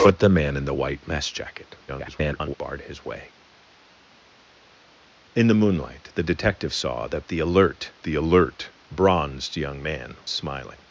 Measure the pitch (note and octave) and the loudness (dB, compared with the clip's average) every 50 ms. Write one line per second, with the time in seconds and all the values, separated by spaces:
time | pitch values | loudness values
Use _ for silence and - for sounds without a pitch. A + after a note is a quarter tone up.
0 | - G2+ F#2 - G#2+ G2+ F#2+ E2 D2 C#2+ D2 C#2 C#2 C#2 C2+ C#2 C2+ C2+ C#2 C#2 | 8 6 6 6 4 6 6 4 2 2 -2 -2 -4 -4 -2 -2 -2 -4 -4 -8
1 | - E2 E2 D2 - - - - C2 - - - - _ - - - - C#2 C2+ | -6 -6 -6 -4 -4 -6 -8 -10 -12 -12 -14 -18 -20 _ -20 -20 -12 -12 -10 -10
2 | C2+ - - - D2+ D2 C#2+ - D#2 D2+ C#2 _ D2 C2+ C#2+ C2+ - - C#2+ - | -10 -12 -6 -4 -2 -2 -2 -4 -6 -8 -6 _ -8 -10 -10 -12 -12 -14 -16 -12
3 | - B1+ - - - - _ _ _ _ _ _ _ _ _ _ _ _ _ _ | -10 -12 -12 -12 -14 -20 _ _ _ _ _ _ _ _ _ _ _ _ _ _
4 | _ _ _ _ _ _ _ _ _ _ _ _ _ _ _ _ _ _ _ _ | _ _ _ _ _ _ _ _ _ _ _ _ _ _ _ _ _ _ _ _
5 | _ _ _ _ _ _ _ A#2+ A#2 A2+ A2 G#2+ G#2 G#2 F#2+ D#2+ C2 B1+ - - | _ _ _ _ _ _ _ 4 4 6 6 6 6 4 2 0 -2 -6 -12 -18
6 | _ - - - E2 D#2+ E2+ - - G#2+ F#2 - - C#2+ - - - C#2 A#1+ A#1 | _ -8 -6 -4 -2 -2 -2 0 0 -2 -2 -2 -8 -6 -6 -4 -4 -4 -4 -6
7 | A#1+ B1+ - D2+ - - F2+ D#2+ D#2 E2+ F2 F#2+ F#2+ D2+ C2 - - - - _ | -6 -6 -6 -8 -6 -6 -4 -2 -2 4 4 4 4 4 2 -6 -14 -16 -16 _
8 | - E2 D#2 D2 D#2 E2 F2 F2+ E2 B1+ - - - - _ _ _ _ D2+ E2+ | -6 -4 -2 -2 2 4 6 6 6 4 0 -14 -16 -16 _ _ _ _ -2 2
9 | F#2+ G2 F#2 E2+ D2+ C#2+ C2+ C2+ - - - E2 D2 C#2+ C#2+ C#2 C#2+ D#2 D#2 B1+ | 4 4 4 4 0 -2 -6 -10 -10 -8 -6 -6 -6 -6 -8 -8 -8 -8 -8 -8
10 | A#1+ B1 - - - - - - - C#2+ C#2 C2+ B1+ - - - _ _ | -10 -16 -18 -16 -12 -10 -8 -8 -8 -8 -8 -10 -12 -14 -18 -20 _ _